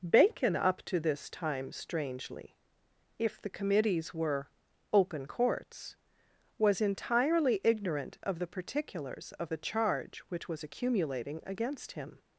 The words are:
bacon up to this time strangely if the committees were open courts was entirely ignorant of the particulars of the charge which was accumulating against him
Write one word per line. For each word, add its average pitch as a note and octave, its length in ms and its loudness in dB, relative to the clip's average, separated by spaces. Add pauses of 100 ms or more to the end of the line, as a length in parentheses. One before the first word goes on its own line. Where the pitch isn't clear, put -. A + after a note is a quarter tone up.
bacon A#3 480 6
up F3+ 280 2
to - 160 -2
this D3+ 300 -2
time C3+ 420 -4
strangely - 840 -6 (640)
if A3+ 200 -2
the G3+ 100 -6
committees G3 640 0
were D3+ 360 -2 (420)
open F3 360 4
courts - 720 -2 (600)
was G#3 240 4
entirely B3 800 2
ignorant F#3+ 600 0
of E3+ 160 -2
the E3+ 80 -2
particulars F3 880 -6
of E3+ 180 -6
the D#3+ 100 -4
charge F#3+ 600 -2 (100)
which E3+ 200 -6
was D#3+ 140 -6
accumulating D#3 840 -2
against A3+ 480 -6
him C3+ 260 -10 (200)